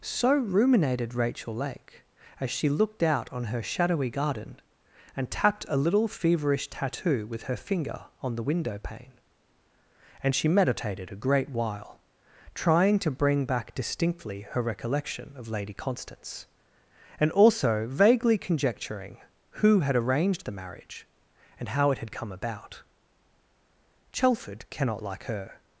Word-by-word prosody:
So 250 +3 +2
ruminated 195 - +3
Rachel 120 -1 -3
Lake 140 +3 -8 0.3
as 130 - -3
she 130 +5 0
looked 215 +6 0
out 155 -2 +1
on 125 -1 -5
her 120 +2 -3
shadowy 170 -1 0
garden, 140 +3 -4 0.6
and 130 -2 -3
tapped 210 0 +2
a 140 - 0
little 200 +11 +3
feverish 160 -8 +1
tattoo 135 - -2
with 115 0 -8
her 130 -2 -3
finger 180 -8 -4 0.2
on 125 -3 -3
the 115 - -4
window 150 -7 -2
pane; 125 +3 -13 1.0
and 135 0 +2
she 145 - +2
meditated 110 - +1
a 100 - -11
great 135 +2 +2
while, 115 -5 -5 0.5
trying 180 +6 +4
to 165 -5 -1
bring 145 +1 +2
back 125 -2 -3
distinctly 130 - -3
her 125 +4 -3
recollection 120 +6 -4
of 120 -4 -12
Lady 105 -2 -5
Constance, 130 +2 -8 0.7
and 155 +1 +3
also 130 - +6
vaguely 225 - +5
conjecturing 145 - -3 0.4
who 210 -2 +7
had 140 -3 +1
arranged 140 +10 +1
the 100 - -7
marriage, 95 -1 -12 0.5
and - - -7
how 145 0 +3
it 135 - -2
had 115 - -9
come 115 -1 -7
about. 100 +2 -8 1.3
'Chelford 215 - 0
cannot 115 -6 -2
like 100 -1 -8
her 105 -5 -7
135 Hz, 140 wpm, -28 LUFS, 115-170 Hz, 1.3 s, who